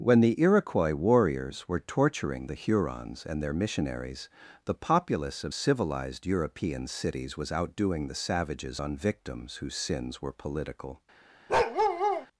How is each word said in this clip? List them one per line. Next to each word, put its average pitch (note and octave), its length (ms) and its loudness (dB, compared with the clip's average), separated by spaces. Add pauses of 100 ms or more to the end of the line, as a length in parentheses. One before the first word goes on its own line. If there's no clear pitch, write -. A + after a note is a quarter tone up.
When A#2 180 8
the A#2 200 6
Iroquois D3+ 540 4
warriors D2+ 720 4
were F2 180 -2
torturing D2 640 0
the D2+ 80 -6
Hurons B1+ 680 -2
and D2+ 200 -4
their D2 100 -2
missionaries, C2+ 760 -2 (360)
the G2 80 -2
populace A2 680 0
of D2+ 100 -4
civilized C#2+ 720 -2
European D#2 640 -2
cities C2 500 -6
was D2+ 140 -6
outdoing E2 560 -2
the C2+ 80 -10
savages D2 680 -4
on D2 200 -4
victims C2+ 640 -6
whose C#2 140 -8
sins B1+ 440 -6
were C2+ 120 -8
political. C#2+ 680 -8 (1400)